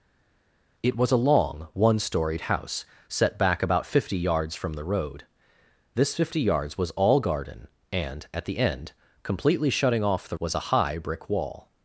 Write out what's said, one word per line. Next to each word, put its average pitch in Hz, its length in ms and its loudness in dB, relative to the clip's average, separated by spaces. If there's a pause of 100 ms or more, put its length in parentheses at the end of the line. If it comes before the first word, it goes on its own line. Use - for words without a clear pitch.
(800)
It 120 140 0
was 120 140 2
a 131 60 6
long, 87 580 2
one 110 240 6
storied 82 440 -2
house, - 440 -4 (220)
set - 280 0
back 92 280 2
about 90 220 2
fifty 120 320 0
yards 82 360 0
from 82 200 -6
the 76 100 -8
road; 82 400 -4 (720)
this - 200 2
fifty 165 240 0
yards 76 380 0
was 87 140 0
all 107 260 4
garden, 71 480 -4 (260)
and, 78 400 -6
at 85 140 -6
the 101 140 -4
end, 78 320 -2 (320)
completely 139 460 0
shutting 117 340 0
off 98 240 0
the 85 120 -6
was 85 140 -2
a - 180 -2
high 85 260 2
brick 80 300 -8
wall. 87 420 -4 (140)